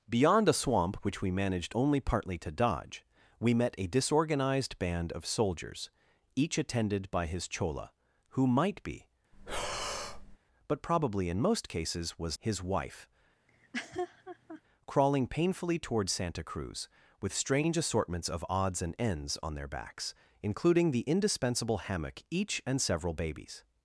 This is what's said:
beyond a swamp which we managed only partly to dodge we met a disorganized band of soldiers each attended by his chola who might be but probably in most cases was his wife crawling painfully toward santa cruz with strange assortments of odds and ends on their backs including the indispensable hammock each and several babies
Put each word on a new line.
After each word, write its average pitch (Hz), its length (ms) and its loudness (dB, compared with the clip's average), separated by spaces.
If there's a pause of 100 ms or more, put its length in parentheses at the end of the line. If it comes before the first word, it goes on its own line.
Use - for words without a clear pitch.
beyond 160 400 6
a 139 40 6
swamp 101 500 4
which - 180 -2
we 95 100 0
managed 92 440 0
only 139 260 4
partly 95 380 0
to - 120 -6
dodge 92 540 -2 (360)
we 117 140 6
met 120 240 2
a 95 80 -2
disorganized 135 920 2
band 85 340 0
of 82 120 -8
soldiers 90 680 -2 (440)
each 151 240 0
attended 104 500 0
by 87 160 0
his 85 220 -4
chola 69 460 -4 (380)
who 131 180 2
might 147 340 2
be - 240 -10 (1600)
but 147 160 -2
probably 107 460 2
in 90 120 2
most 214 260 2
cases 82 520 -4
was 82 200 -4
his 92 240 -2
wife 90 480 -4 (1800)
crawling 139 400 4
painfully 175 500 0
toward 107 320 0
santa 85 320 -4
cruz 65 460 -8 (340)
with 98 100 -4
strange 156 440 2
assortments 92 520 0
of 80 200 -4
odds 95 340 0
and 82 160 -4
ends 80 420 -2
on 78 140 -4
their 71 140 -6
backs - 460 -10 (280)
including 170 480 4
the 120 120 0
indispensable 123 760 0
hammock 80 520 -4
each 196 360 -2
and 135 160 0
several 87 320 0
babies 78 480 -6 (220)